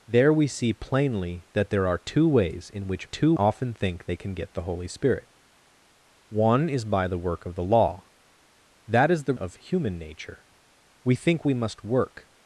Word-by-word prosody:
There 125 +7 +6
we 155 -1 +4
see 120 -2 -1
plainly 95 -12 -2
that 105 -1 0
there 95 -3 +1
are 90 -1 +1
two 155 - +2
ways 90 - +2
in 100 -2 -9
which 95 -1 -6
two 155 +2 +2
often 120 -2 +1
think 95 -4 -4
they 90 - -4
can 95 +2 -9
get 85 - -9
the 95 - -6
Holy 90 0 -6
Spirit. - - -1 1.0
One 115 +9 +3
is 135 -7 -2
by 95 -3 +1
the 90 -1 -3
work 85 -1 -5
of 90 -1 -9
the 90 - -5
law. 110 +5 +3 0.8
That 115 +9 +5
is 160 -6 +2
the 140 -1 0
of 95 -6 -9
human 150 - -3
nature. 80 -1 -14 0.6
We 125 0 +4
think 165 +4 +1
we 140 -2 +3
must 115 -4 -4
work. 125 +5 -2
105 Hz, 190 wpm, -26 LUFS, 90-130 Hz, 1.0 s, There